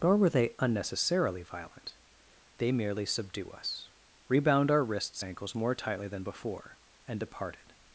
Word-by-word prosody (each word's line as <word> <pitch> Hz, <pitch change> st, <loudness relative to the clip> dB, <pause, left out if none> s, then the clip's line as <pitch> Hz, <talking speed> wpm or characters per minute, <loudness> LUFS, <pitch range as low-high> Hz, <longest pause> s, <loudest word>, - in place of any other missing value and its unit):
Nor 185 Hz, +4 st, +7 dB
were 195 Hz, -4 st, +7 dB
they 125 Hz, -6 st, +3 dB
unnecessarily 120 Hz, -, +2 dB
violent; 85 Hz, -1 st, -11 dB, 0.6 s
they 120 Hz, +1 st, +1 dB
merely 105 Hz, -4 st, 0 dB
subdue 100 Hz, -4 st, -3 dB
us, -, -, -5 dB, 0.4 s
rebound 140 Hz, +1 st, +5 dB
our 150 Hz, 0 st, +6 dB
wrists 105 Hz, -3 st, -3 dB
ankles 100 Hz, +1 st, -7 dB
more 115 Hz, +2 st, +1 dB
tightly 105 Hz, -5 st, -4 dB
than 100 Hz, -1 st, -7 dB
before, 100 Hz, +1 st, -8 dB, 0.3 s
and -, -, -4 dB
departed. -, -, -8 dB
115 Hz, 145 wpm, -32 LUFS, 100-140 Hz, 0.6 s, Nor